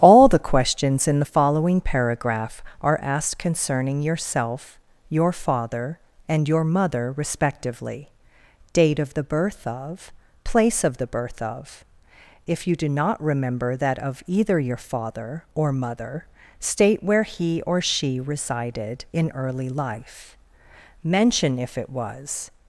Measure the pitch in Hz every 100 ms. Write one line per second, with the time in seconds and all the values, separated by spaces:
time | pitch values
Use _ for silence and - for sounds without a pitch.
0 | 180 226 269 170 - 135 123 - 139 135
1 | - 143 143 156 143 151 170 180 - 135
2 | 120 117 120 110 110 - - - 143 151
3 | 139 143 - - 175 165 - 131 135 143
4 | 151 165 - 139 117 123 - - _ _
5 | - 151 170 175 - 127 117 120 123 170
6 | _ - - 156 151 160 160 180 185 123
7 | 120 139 147 - 143 - 127 117 117 117
8 | 143 _ - _ - _ - 170 160 151
9 | 143 - 139 156 196 - 120 120 139 185
10 | - - _ _ - 233 226 - 156 127
11 | 127 117 123 - 110 123 143 - - -
12 | _ - - - - 170 - 170 151 143
13 | 165 - 151 139 127 123 123 131 139 131
14 | 139 127 - 190 214 175 127 120 - 123
15 | 113 113 113 160 _ - 151 135 123 120
16 | 113 147 - - - - - - 202 220
17 | 190 214 214 - 170 165 - 180 - -
18 | 139 127 135 147 - 120 120 117 107 127
19 | - 165 160 135 131 127 131 131 131 110
20 | 120 - - - _ _ - - - -
21 | 156 185 240 - 151 127 123 - - 131
22 | 107 120 143 - - _